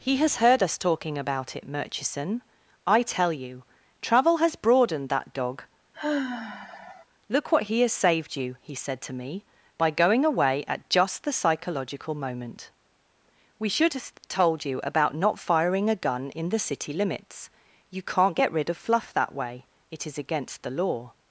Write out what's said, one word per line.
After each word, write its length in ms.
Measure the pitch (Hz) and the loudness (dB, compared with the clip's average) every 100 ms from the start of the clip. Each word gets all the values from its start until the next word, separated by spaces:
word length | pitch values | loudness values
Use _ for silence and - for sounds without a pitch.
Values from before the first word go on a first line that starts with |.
He 140 | - 269 | -2 0
has 200 | 302 - | 0 4
heard 260 | 240 254 | 4 6
us 160 | 180 - | 2 0
talking 360 | 180 160 160 | 0 0 -2
about 400 | 147 139 135 131 | -4 -2 -4 -4
it, 120 | - - | -10 -6
Murchison. 760 | 143 - - - - 151 233 _ _ _ _ - | -6 -6 -6 -6 -4 -4 -4 _ _ _ _ 2
I 160 | 220 | 2
tell 280 | 240 - 175 | 2 0 0
you 340 | 151 127 127 - _ _ _ | 0 -8 -14 -20 _ _ _
travel 360 | - 233 294 330 | 2 4 6 4
has 180 | 330 | 2
broadened 540 | - 220 254 240 151 139 | 2 4 6 4 0 -2
that 220 | 139 - | -2 -2
dog! 300 | - 123 135 - _ _ - 294 285 262 240 220 202 - - - - _ _ _ | -4 -4 -4 -16 _ _ -8 -2 -2 -2 -6 -10 -14 -16 -18 -18 -20 _ _ _
Look 220 | 262 - | -2 2
what 140 | - | 0
he 160 | 202 226 | 2 2
has 120 | 240 | 2
saved 440 | - 185 165 156 - | 4 2 2 -2 -6
you," 180 | 127 127 | -6 -6
he 160 | - 139 | -12 -10
said 240 | - 131 | -6 -8
to 100 | - | -8
me, 320 | 127 127 185 _ _ _ - | -8 -8 -10 _ _ _ 0
"by 140 | 160 | 0
going 340 | 151 175 240 | 4 4 6
away 400 | 311 220 139 139 - | 4 4 2 2 -2
at 200 | 139 _ | -8 _
just 360 | 180 196 - | 2 2 -2
the 80 | - | -6
psychological 840 | - 175 160 - 147 131 139 - | 0 0 0 -2 -4 -6 -8 -6
moment. 560 | 147 135 123 120 - - _ _ _ _ _ _ _ _ _ | -4 -4 -6 -8 -12 -18 _ _ _ _ _ _ _ _ _
We 100 | 214 | -2
should 260 | - 320 | 2 0
have 180 | 269 - - _ | 0 -12 -20 _
told 360 | - 170 160 | 2 4 2
you 160 | 143 131 | -2 -2
about 320 | - 156 151 143 | 0 2 2 2
not 200 | 185 - | 0 0
firing 500 | - 165 170 190 208 | 2 4 4 2 2
a 60 | 220 | 2
gun 340 | 143 127 135 | 0 -2 -6
in 200 | 160 165 | -6 -4
the 100 | 214 | -2
city 320 | - 135 - | -4 -6 -4
limits. 580 | 151 202 127 - - - _ _ _ _ | -2 -2 -2 -8 -18 -18 _ _ _ _
You 140 | 185 | -10
can't 320 | - - 190 165 | -2 2 4 4
get 160 | - | 0
rid 180 | 160 147 | 0 -2
of 60 | 170 | -4
Fluff 360 | - 233 - | 0 0 2
that 200 | - 123 | -2 -2
way. 320 | 143 123 123 _ _ _ | -4 -8 -8 _ _ _
It 160 | 160 156 | -10 -8
is 120 | 143 | -8
against 440 | 131 156 123 - | -4 -4 -4 -8
the 80 | 131 | -6
law." 420 | 135 190 123 120 _ _ | -2 -2 -2 -6 _ _